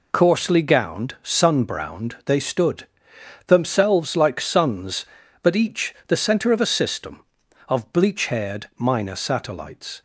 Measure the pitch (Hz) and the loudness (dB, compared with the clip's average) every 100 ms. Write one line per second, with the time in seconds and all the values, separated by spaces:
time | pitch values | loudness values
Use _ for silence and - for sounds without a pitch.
0 | _ - 175 156 - 170 147 143 95 82 | _ 2 4 4 2 0 4 2 2 -8
1 | 127 - - - 170 147 107 80 76 87 | -8 -10 -6 2 4 4 0 -4 -6 -8
2 | 117 - - 143 - - 170 - - _ | -10 -8 -2 -2 -2 -2 -2 -2 -16 _
3 | _ - - - - 180 160 - 208 185 | _ -20 -20 -20 4 4 4 0 2 2
4 | 151 170 151 127 - 185 156 95 95 - | 0 0 0 0 -2 0 2 -2 -6 -10
5 | - - _ _ 175 190 214 - - - | -12 -20 _ _ 0 2 -2 -4 -10 -12
6 | - 170 - 214 240 226 226 - 123 - | -2 -2 0 0 0 0 -2 -2 -2 -4
7 | - - _ _ _ _ - 131 110 175 | -12 -16 _ _ _ _ -4 -4 0 2
8 | 202 196 - 117 101 104 - _ 120 123 | 2 0 -4 -4 -4 -8 -12 _ 0 0
9 | 98 95 - 127 - 87 76 65 - - | -2 -6 -4 -4 -4 -12 -12 -16 -16 -16